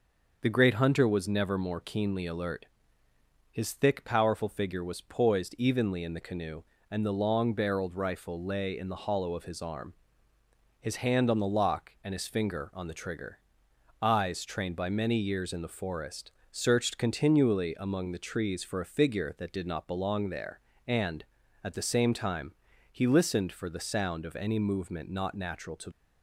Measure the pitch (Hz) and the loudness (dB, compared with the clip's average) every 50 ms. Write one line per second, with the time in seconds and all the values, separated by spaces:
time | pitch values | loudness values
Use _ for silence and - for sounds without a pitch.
0 | _ _ _ _ _ _ _ _ - 120 101 120 127 127 107 104 131 135 139 143 | _ _ _ _ _ _ _ _ -2 0 6 6 6 6 6 6 4 4 6 6
1 | 131 110 104 101 92 104 101 104 101 90 98 95 92 90 87 82 - - - 110 | 4 4 4 2 2 0 0 0 2 0 0 -2 0 -2 -4 -6 -8 -6 -2 -2
2 | 107 101 98 92 87 85 85 85 87 87 78 - - _ _ _ _ _ _ _ | 0 0 0 -2 -4 -4 -4 -4 -4 -4 -4 -6 -10 _ _ _ _ _ _ _
3 | _ _ _ _ _ _ _ _ _ _ _ - 107 - - _ - 139 139 - | _ _ _ _ _ _ _ _ _ _ _ -6 -4 -4 0 _ 4 4 4 2
4 | _ - 120 110 110 110 107 - 110 101 - - 101 92 90 90 87 87 87 - | _ 0 2 4 4 4 2 2 -2 -4 -2 -2 -4 -2 -2 -4 -4 -4 -6 -8
5 | _ _ - - 123 113 104 95 87 - - - 120 131 127 123 113 101 92 87 | _ _ 0 4 4 4 4 4 0 -4 -4 0 0 2 2 4 2 2 0 -2
6 | 85 82 82 82 - - 92 87 82 80 78 73 - _ _ _ _ _ 101 107 | -4 -6 -6 -8 -8 -8 -8 -6 -6 -6 -8 -10 -14 _ _ _ _ _ -4 -2
7 | 107 104 101 98 104 107 110 113 117 117 107 104 104 101 98 98 95 90 87 95 | 0 0 0 0 2 2 2 2 2 2 0 0 0 0 0 0 -2 -2 -4 -2
8 | 95 92 90 - - - 85 85 87 95 98 98 98 95 90 - 95 92 90 - | -2 -2 -2 -4 -8 -8 -8 -6 -4 -4 -2 -2 -2 -4 -4 -4 -6 -8 -8 -6
9 | - - 104 98 92 87 85 82 - - 85 - 90 82 80 67 60 - - _ | -2 -2 0 0 0 -2 -4 -6 -6 -8 -10 -8 -6 -6 -6 -8 -10 -12 -16 _
10 | _ _ _ _ _ _ _ _ _ _ _ _ _ _ _ _ - 113 - - | _ _ _ _ _ _ _ _ _ _ _ _ _ _ _ _ -8 -8 -6 -2
11 | - 123 123 127 127 117 113 107 101 98 101 104 101 90 78 78 _ - _ _ | 0 2 4 4 4 4 4 2 2 2 2 4 4 2 2 0 _ -16 _ _
12 | - 101 95 90 - - - 113 107 101 87 78 71 - _ 92 90 80 80 - | -8 -8 -6 -6 -8 -4 -2 -2 0 0 -2 -4 -8 -8 _ -10 -8 -8 -8 -8
13 | - 95 85 - - - - _ _ _ _ _ _ _ _ _ _ _ _ _ | -8 -8 -8 -8 -10 -14 -14 _ _ _ _ _ _ _ _ _ _ _ _ _
14 | 110 110 113 107 98 92 85 - - - - - 98 92 85 87 90 90 101 107 | 2 4 4 4 2 0 -2 -6 -8 -8 -4 -4 -2 -2 -2 -2 -2 -2 0 0
15 | 110 117 117 113 101 98 98 92 90 85 - 87 82 80 - - 98 92 90 80 | 2 2 2 0 0 0 -2 -2 -2 -4 -6 -6 -8 -8 -10 -8 -6 -6 -4 -6
16 | 76 - - - - - _ _ _ _ - - - 123 120 120 - - - - | -6 -8 -10 -14 -16 -18 _ _ _ _ -10 0 4 6 6 6 4 -2 -2 0
17 | 123 117 - - 147 151 156 147 139 120 104 95 90 82 78 - 98 98 98 92 | 0 0 0 2 4 6 6 8 6 6 4 2 0 -4 -4 -6 -4 -4 -4 -4
18 | 92 90 87 87 - - - 117 110 101 92 90 - - - 92 85 - - - | -4 -6 -6 -8 -10 -4 -2 -2 0 0 -2 -4 -6 -6 -6 -6 -6 -4 2 2
19 | 151 143 113 98 80 71 - _ 87 82 - 95 85 87 82 78 - - 90 90 | 2 4 4 -2 -4 -4 -6 _ -10 -6 -6 -6 -4 -4 -4 -4 -4 -4 -4 -2
20 | 95 98 104 104 104 95 85 69 53 - - - _ _ _ _ _ - 123 117 | 0 0 0 0 -2 -2 -4 -6 -8 -8 -12 -14 _ _ _ _ _ -2 0 0
21 | 104 87 80 78 - _ _ _ _ _ _ _ - 101 87 95 - - - 120 | 0 -2 -4 -8 -12 _ _ _ _ _ _ _ -10 -8 -6 -4 -4 0 2 4
22 | 120 120 117 - - 98 87 80 69 - _ _ _ _ - _ _ _ _ - | 4 4 2 2 -2 -2 -2 -4 -6 -10 _ _ _ _ -20 _ _ _ _ 0
23 | 127 123 131 165 175 - - 110 95 87 - - - 90 82 85 - - - 107 | 4 6 6 6 4 4 2 0 0 0 -4 -8 -10 -8 -8 -8 -6 -2 -2 0
24 | 98 90 85 82 82 85 - - 98 110 110 110 104 101 101 95 90 - 87 82 | 0 0 -2 -4 -8 -8 -8 -6 -2 -2 0 0 2 2 0 0 -2 -4 -8 -8
25 | 73 - 90 95 95 - - 101 92 87 82 - - 90 80 - - 95 - _ | -6 -6 -4 -4 -4 -4 -4 -6 -6 -6 -6 -8 -10 -12 -12 -10 -12 -16 -16 _
26 | _ _ _ _ | _ _ _ _